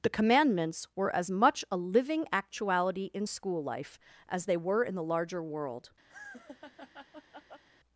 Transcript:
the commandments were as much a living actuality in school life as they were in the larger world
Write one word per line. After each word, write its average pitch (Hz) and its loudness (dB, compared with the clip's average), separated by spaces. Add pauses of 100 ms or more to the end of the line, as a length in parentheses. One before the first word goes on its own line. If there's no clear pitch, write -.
the 220 2
commandments 220 4
were 196 0
as 180 0
much 214 4
a 190 -2
living 254 2
actuality 190 0
in 196 -4
school 180 -4
life 131 -8 (300)
as 180 -6
they 180 0
were 190 0
in 196 -4
the 175 -4
larger 165 -2
world 147 -8 (2000)